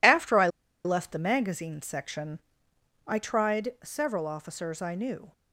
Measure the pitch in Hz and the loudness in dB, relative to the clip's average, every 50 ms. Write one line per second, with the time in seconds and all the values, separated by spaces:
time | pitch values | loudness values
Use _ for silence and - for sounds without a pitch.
0 | - 226 294 330 - - 240 208 190 175 - _ _ _ _ _ - 175 180 180 | 8 8 6 6 4 4 6 6 6 6 2 _ _ _ _ _ -2 0 0 0
1 | - - - 156 160 190 240 269 233 190 170 - 165 165 156 151 - - - 139 | -2 -4 -8 -4 0 0 0 2 0 -2 -4 -6 -6 -8 -8 -10 -10 -8 -8 -8
2 | - - - 156 151 156 151 - _ _ _ _ _ _ _ _ _ _ _ _ | -8 -6 -8 -8 -6 -8 -10 -12 _ _ _ _ _ _ _ _ _ _ _ _
3 | _ - 214 214 - - - 226 214 214 214 214 214 247 240 _ - - - - | _ -4 -4 -2 -2 0 0 2 2 2 0 0 -2 -4 -8 _ -16 -10 -4 -2
4 | 294 294 220 180 156 156 151 151 - - - - 175 165 160 - 185 170 175 185 | -2 0 0 -2 -2 -2 -6 -6 -10 -12 -10 -8 -6 -6 -6 -6 -6 -6 -4 -4
5 | 233 262 208 - - 160 _ _ _ _ | -4 -6 -6 -8 -10 -18 _ _ _ _